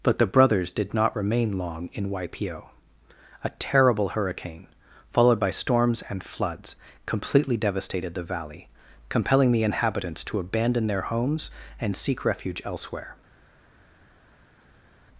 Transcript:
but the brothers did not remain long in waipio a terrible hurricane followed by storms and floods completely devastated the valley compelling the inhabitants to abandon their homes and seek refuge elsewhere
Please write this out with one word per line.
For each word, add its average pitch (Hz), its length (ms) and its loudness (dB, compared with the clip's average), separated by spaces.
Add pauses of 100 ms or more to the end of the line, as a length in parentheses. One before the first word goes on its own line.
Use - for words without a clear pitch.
but 117 140 2
the 120 80 6
brothers 110 460 4
did - 220 -4
not 110 220 2
remain 107 420 0
long 87 360 -6
in 98 160 -4
waipio 92 600 -6 (760)
a - 60 -2 (100)
terrible 117 500 4
hurricane 90 580 -4 (440)
followed 120 280 6
by 98 120 2
storms 120 580 2
and 95 160 -6
floods - 520 -6 (280)
completely 131 540 0
devastated 92 560 -2
the 90 100 -4
valley 82 440 -8 (420)
compelling 127 420 4
the 113 120 2
inhabitants 98 600 -2
to - 160 -2
abandon 113 460 0
their 101 160 0
homes 127 480 -2 (300)
and 104 160 -2
seek - 280 -2
refuge 98 400 -2
elsewhere 90 520 -8 (2000)